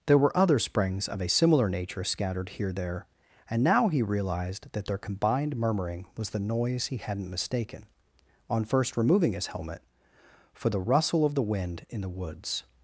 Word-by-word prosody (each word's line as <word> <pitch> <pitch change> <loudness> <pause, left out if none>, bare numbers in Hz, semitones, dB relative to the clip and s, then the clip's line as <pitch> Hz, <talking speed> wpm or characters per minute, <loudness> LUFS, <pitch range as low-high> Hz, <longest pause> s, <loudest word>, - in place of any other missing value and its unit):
There 145 -1 +9
were 145 0 +4
other 180 -7 +6
springs 100 -2 0
of 100 - -6
a 90 - -3
similar 150 - +6
nature 90 +1 -4
scattered 95 -2 -2
here 100 -2 -4
there, 90 -1 -5 0.4
and 115 +1 +1
now 235 - +6
he 150 -9 +1
realized 95 -3 -3
that 105 -1 -5
their 100 -1 -2
combined 110 +9 -1
murmuring 95 -6 -2
was 110 -2 -4
the 105 - -3
noise 120 +4 -1
he 130 - -5
hadn't 100 -3 -6
mistaken, 105 +6 -4 0.6
on 115 -2 0
first 130 +3 +1
removing 165 - +4
his - - -3
helmet, - - -9 0.7
for - - -1
the 100 - -1
rustle 155 - +3
of 145 -1 +2
the 140 - +2
wind 95 -6 -4
in 115 - -6
the 95 - -5
woods. 90 -4 -5
105 Hz, 180 wpm, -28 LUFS, 95-125 Hz, 0.7 s, There